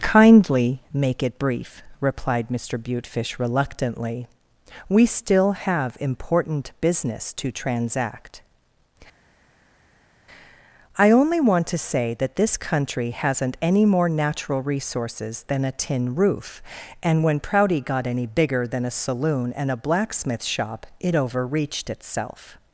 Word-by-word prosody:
"Kindly 175 - +8
make 135 -3 -1
it 125 -4 -2
brief," 135 -3 -4 0.2
replied 120 -4 -2
Mister 125 0 -5
Butefish 120 0 -5
reluctantly. 120 -2 -3 0.6
"We 215 +5 +7
still 195 -3 +2
have 175 - -2
important 145 +1 -2
business 160 -9 -1
to 135 - -5
transact." 120 -2 -5 2.6
"I 205 +2 +7
only 305 +7 +5
want 180 -9 +3
to 175 - -2
say 120 -6 -2
that 130 +6 -4
this 215 +3 +2
country 135 -6 -2
hasn't 135 -1 -2
any 190 +6 +4
more 180 -4 +4
natural 150 -3 -2
resources 120 -5 -5
than 135 -1 -1
a 130 - -4
tin 125 -3 -3
roof 200 +2 0 0.4
and 160 -2 +3
when 150 -3 +1
Prouty 200 -7 +2
got 130 -1 -3
any 125 0 -3
bigger 125 0 0
than 125 +1 -4
a 125 - -5
saloon 130 0 -2
and 140 -2 -3
a 130 - -1
blacksmith 145 - -2
shop 110 0 -4 0.2
it 180 -2 0
overreached 135 +2 -2
itself." - - -9
135 Hz, 125 wpm, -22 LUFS, 125-165 Hz, 2.6 s, Kindly